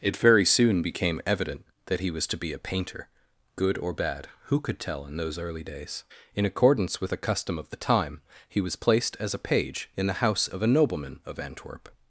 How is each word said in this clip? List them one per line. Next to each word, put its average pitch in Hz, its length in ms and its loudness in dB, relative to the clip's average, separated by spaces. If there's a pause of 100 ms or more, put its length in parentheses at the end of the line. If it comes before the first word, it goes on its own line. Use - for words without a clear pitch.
It 101 160 0
very 113 280 8
soon 107 360 4
became 82 460 -2
evident 92 360 -2 (220)
that 90 140 -2
he 90 120 -2
was 80 160 -4
to - 100 -4
be 80 160 -6
a 69 60 -10
painter - 480 -6 (500)
good 95 200 0
or 85 160 -4
bad 73 340 -4 (180)
who 143 140 2
could 113 200 -4
tell 71 260 -6
in 73 120 -8
those 80 200 -4
early 82 260 -6
days? 76 400 -10 (300)
In 101 120 2
accordance 113 540 4
with 92 120 -2
a 90 60 -2
custom - 420 -4
of 76 100 -12
the - 80 -12
time, 82 440 0 (280)
he - 100 0
was 90 160 -2
placed - 440 2
as 107 160 -4
a - 100 -12
page 78 500 -2
in 95 120 -2
the 98 140 -2
house 110 260 2
of 95 160 -4
a 110 40 4
nobleman 87 600 2
of 71 100 -8
Antwerp. - 540 -12 (180)